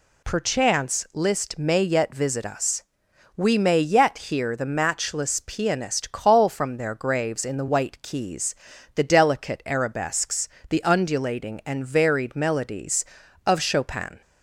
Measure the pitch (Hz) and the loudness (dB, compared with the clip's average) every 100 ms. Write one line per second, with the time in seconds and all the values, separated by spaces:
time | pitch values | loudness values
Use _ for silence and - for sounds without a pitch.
0 | _ _ - 175 - 262 247 160 131 - | _ _ -4 -4 -2 2 2 2 0 -6
1 | - 151 180 196 - - 151 175 190 160 | -6 -2 -2 -2 -6 -4 0 2 4 2
2 | 156 131 143 123 104 101 - - _ _ | 2 -2 -2 -2 -8 -6 -4 -4 _ _
3 | _ _ _ - 196 226 190 165 156 214 | _ _ _ -2 2 4 4 4 4 4
4 | 269 - - 143 120 117 135 147 160 170 | 4 0 -4 -2 -2 -2 -4 0 0 -2
5 | - 156 143 - - - 214 143 104 - | -6 -4 -4 -4 -6 -4 -2 -2 -4 -6
6 | - - 208 226 202 - 135 123 113 110 | -6 0 4 6 6 0 -6 -4 -8 -4
7 | 131 131 113 113 127 135 135 139 131 - | -2 -2 -2 -4 -6 -4 0 0 0 -8
8 | - 143 104 78 - - - - - - | -10 -8 -6 -6 -8 -8 -20 -20 -6 -2
9 | 143 165 156 135 - 127 - 135 120 113 | 4 6 6 2 -4 -8 -4 -2 -2 -4
10 | 87 - - - - - - 160 - 180 | -6 -6 -4 -6 -6 -12 -2 0 2 2
11 | 175 143 131 120 110 110 - 139 127 151 | 2 0 -2 -4 -8 -10 -8 -6 0 2
12 | 160 143 123 143 156 151 120 101 - - | 4 2 -2 -2 0 0 -2 -8 -4 -4
13 | - - - _ - 175 - 151 127 - | -6 -16 -20 _ 0 2 2 0 -2 -8
14 | 87 - _ _ | -10 -14 _ _